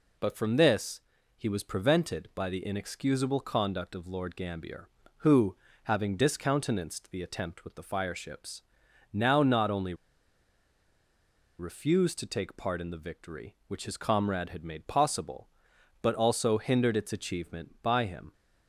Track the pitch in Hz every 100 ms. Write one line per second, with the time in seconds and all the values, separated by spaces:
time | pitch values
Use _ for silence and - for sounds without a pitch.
0 | _ _ 104 - 110 123 160 101 - -
1 | _ _ _ _ 117 101 - 101 107 165
2 | 165 80 - - 95 92 101 101 - -
3 | 135 135 131 135 - 117 101 92 87 95
4 | 85 92 90 87 90 82 80 - - _
5 | - _ 156 139 101 - _ _ - 104
6 | 104 95 147 - 139 143 143 107 80 -
7 | - 92 87 - 90 - - - - 98
8 | 92 85 - 69 - - _ _ _ _
9 | _ 101 120 143 139 117 107 101 92 85
10 | _ _ _ _ _ _ _ _ _ _
11 | _ _ _ _ _ - 85 - 143 185
12 | 175 - 110 - 92 - 95 87 85 85
13 | 85 78 - 76 58 _ _ 101 - -
14 | - 107 101 95 85 82 80 80 - 143
15 | 147 - 76 65 - _ _ _ _ _
16 | 117 110 113 - 117 107 - 127 120 107
17 | - 107 - 90 82 85 76 _ 117 120
18 | 110 78 - _ _ _